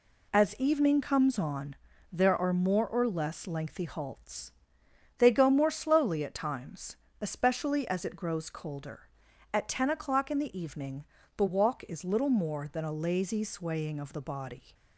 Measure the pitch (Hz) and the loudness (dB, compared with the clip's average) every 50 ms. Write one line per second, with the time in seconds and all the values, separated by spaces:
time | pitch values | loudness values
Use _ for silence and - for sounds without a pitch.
0 | _ _ _ _ _ _ - 208 208 - - - 262 277 302 277 294 285 285 294 | _ _ _ _ _ _ 4 4 4 4 2 -2 0 0 2 4 4 4 4 2
1 | - - 277 269 262 269 - - 165 147 143 139 139 143 139 - - - - - | 2 2 4 4 4 4 4 0 -2 -2 -2 -4 -6 -8 -12 -14 -20 -20 -20 -20
2 | - - - 165 190 190 185 - 180 180 180 180 180 185 196 208 226 - - 240 | -20 -12 0 4 4 4 4 4 2 0 2 2 2 2 2 2 2 2 0 0
3 | 247 240 180 165 151 151 165 - - 190 165 160 160 151 - - 175 - - 165 | 0 0 0 -2 -4 -4 -6 -8 -8 -6 -4 -4 -4 -6 -6 -6 -8 -6 -6 -8
4 | 143 135 - - - - - - - - _ _ _ _ _ _ _ _ _ _ | -8 -8 -10 -14 -16 -16 -14 -14 -14 -16 _ _ _ _ _ _ _ _ _ _
5 | _ _ _ _ 247 240 - 277 262 269 269 277 302 311 - - - 311 311 320 | _ _ _ _ 6 6 8 8 6 6 6 4 4 2 0 -4 2 4 4 4
6 | 294 202 165 151 147 - - - - 151 143 123 127 151 175 - - - - _ | 4 2 0 -2 -4 -6 -6 -8 -6 -6 -6 -6 -8 -14 -14 -14 -14 -16 -16 _
7 | _ _ _ _ 214 - - - - 254 247 - - 285 285 294 262 - 185 180 | _ _ _ _ -8 -8 -4 2 2 2 2 0 -4 -2 -2 -2 -2 -2 -4 -4
8 | - 180 - - 190 170 165 160 160 - - - - 160 143 139 - 147 110 - | -4 -6 -6 -4 -4 -4 -4 -4 -6 -8 -14 -12 -10 -10 -10 -10 -10 -12 -14 -16
9 | - _ _ _ _ _ _ _ - _ - 208 - - - - 262 277 311 302 | -18 _ _ _ _ _ _ _ -12 _ -4 -4 -2 -2 -2 -2 0 0 0 -4
10 | - - 262 269 277 - 302 277 294 - - 185 170 151 - 156 139 135 135 139 | -4 -2 -2 -2 0 0 -2 -2 -2 -4 -6 -8 -8 -8 -8 -8 -8 -6 -8 -10
11 | 151 _ _ _ _ _ _ - 202 185 175 190 202 233 262 - - - 185 - | -12 _ _ _ _ _ _ 0 0 0 4 2 2 2 2 -2 -10 -12 -10 -8
12 | - 180 196 226 277 294 254 208 170 156 151 143 147 147 - 160 160 156 151 151 | -4 -2 0 0 2 2 2 2 2 0 -2 -6 -6 -6 -6 -4 -4 -4 -4 -2
13 | 160 170 180 185 190 180 220 214 214 - - - 175 165 160 160 156 151 151 147 | -2 0 0 0 0 0 -2 -4 -4 -4 -8 -8 -6 -4 -2 -2 -2 -4 -4 -6
14 | 143 139 - 147 131 - 139 139 135 127 127 131 - - - _ _ _ _ | -8 -8 -8 -10 -8 -6 -8 -8 -8 -10 -12 -14 -18 -20 -20 _ _ _ _